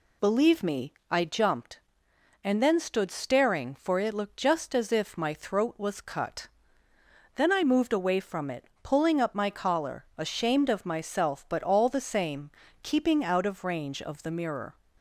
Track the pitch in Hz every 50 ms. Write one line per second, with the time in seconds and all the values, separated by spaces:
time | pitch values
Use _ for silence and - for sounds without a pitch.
0 | _ _ _ _ - 202 220 247 294 330 330 - - 170 147 131 120 147 _ _
1 | _ _ 165 175 175 156 - - 220 196 156 117 - _ - - _ _ _ _
2 | _ _ _ _ _ _ _ _ - 196 202 214 254 302 330 339 - - - 240
3 | 190 - - - - - 254 269 277 240 190 151 123 123 139 - - - 180 185
4 | 202 220 214 208 208 202 _ - - 269 320 320 - - - 247 226 - 233 220
5 | 208 - - - 165 151 151 - - - - 196 220 240 - - 202 202 202 -
6 | - - - 170 120 - - - - - _ _ _ _ _ _ _ _ _ _
7 | _ _ - - _ _ _ - 277 339 392 381 349 262 254 254 240 - 233 196
8 | 185 185 185 190 - - - 165 147 139 123 123 _ _ _ _ _ - 269 277
9 | 311 330 320 285 240 214 - 202 202 202 202 - - 190 175 165 147 131 123 117
10 | - _ _ - 156 - - - 233 233 254 277 285 262 220 - - 180 160 160
11 | 160 - - 202 170 151 139 - - _ 170 160 - - 196 208 226 254 262 269
12 | - - - 208 180 156 143 139 147 147 _ - - - _ _ - - - 302
13 | 302 330 311 302 254 170 180 180 185 202 190 - - 180 175 160 147 139 139 -
14 | - - 147 - - 160 165 170 170 165 147 131 107 - - _ _ _ _ _